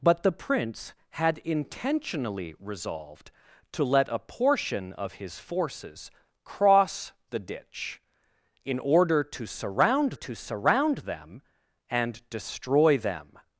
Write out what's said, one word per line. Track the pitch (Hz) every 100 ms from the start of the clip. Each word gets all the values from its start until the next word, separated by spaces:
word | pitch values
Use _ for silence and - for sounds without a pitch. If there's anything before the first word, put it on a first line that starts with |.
But | 165 165
the | 196
prince | 175 - 262 113 - - - _
had | - 165 160
intentionally | 160 156 143 - 254 302 - 160 120 98 85 80
resolved | 98 98 101 80 76 76 - _ _ _ _
to | -
let | 131 135 135
a | 117
portion | - - 254 285 - 107 92
of | 95 98
his | - 95 -
forces | - 175 151 - 82 78 - _ _ _
cross | - - 202 196 185 - - _ _
the | 117
ditch, | 90 82 - - - - _ _ _ _ _ _
in | 135 127
order | 127 160 170 156
to | - -
surround | 110 - 107 98 175 269 285
to | 147 -
surround | 113 - 107 123 226 311 214
them | 98 82 76 107 _ _ _ _ _
and | 123 120 110 _
destroy | 110 - - - 139 156 139
them. | 107 85 73 - _